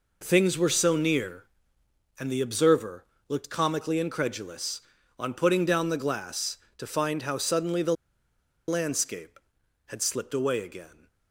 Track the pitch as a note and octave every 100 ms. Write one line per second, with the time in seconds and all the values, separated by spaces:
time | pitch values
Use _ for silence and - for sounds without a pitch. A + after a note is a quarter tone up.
0 | _ _ - F3+ F#3+ D3+ E3+ - E3+ D#3+
1 | D#3+ D3+ G2 F2 _ _ _ _ _ _
2 | _ - C3+ C3 B2 A2+ D#3+ D#3 G#2+ F2
3 | _ _ _ C#3+ - - D#3 D#3 D#3+ D#3+
4 | E3 - C3 G#2+ F#2 E2+ - - _ _
5 | _ - B2+ B2 F3 F#3 E3+ E3+ E3 D#3+
6 | C#3 A#2+ F2+ - - - _ - B2 D#3
7 | D3+ D3+ C3+ C3+ - E3 E3+ F3 E3 E3
8 | _ _ _ _ _ _ - E3+ D#3 C3
9 | - F#2 D#2+ - _ _ _ _ - A2+
10 | - B2+ - C3+ C3+ A#2+ F#2+ F2+ D#2+ -
11 | _ _ _